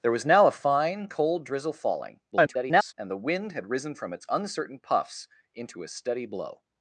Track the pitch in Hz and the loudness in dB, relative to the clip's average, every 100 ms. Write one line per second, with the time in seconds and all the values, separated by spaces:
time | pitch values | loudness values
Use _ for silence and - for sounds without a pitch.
0 | 120 117 135 190 175 - 143 143 160 202 | 2 0 6 8 8 6 2 2 2 -2
1 | 202 - 151 175 135 139 151 - 117 80 | -8 -2 0 0 -4 -4 -4 -2 -2 -2
2 | 52 - _ - 147 127 127 170 - - | -6 -14 _ 2 2 2 4 4 4 -10
3 | 98 95 120 185 208 147 98 127 151 139 | -6 -4 -2 -2 -4 -10 -4 -4 -4 -8
4 | 95 87 - 147 202 - 151 131 - 110 | -8 -10 -4 -2 -2 -6 -6 -12 0 0
5 | - - - _ _ - 120 87 80 - | 0 -12 -18 _ _ -14 -12 -10 -12 -8
6 | 123 120 117 101 73 - _ _ | -4 -4 -6 -8 -8 -12 _ _